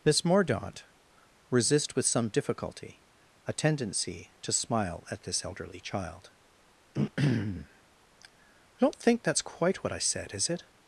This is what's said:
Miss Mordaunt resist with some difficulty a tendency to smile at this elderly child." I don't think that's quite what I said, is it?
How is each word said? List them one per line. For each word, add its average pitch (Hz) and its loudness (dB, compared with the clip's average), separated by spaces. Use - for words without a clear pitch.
Miss - 4
Mordaunt 147 2
resist 127 4
with 123 2
some 117 2
difficulty - -4
a - -4
tendency 104 -2
to - -2
smile 95 -2
at 104 -8
this - -6
elderly 87 -10
child." 87 -8
I 107 0
don't 277 4
think 240 2
that's 151 0
quite - -2
what 95 -2
I 87 -6
said, - -4
is - -2
it? 170 -2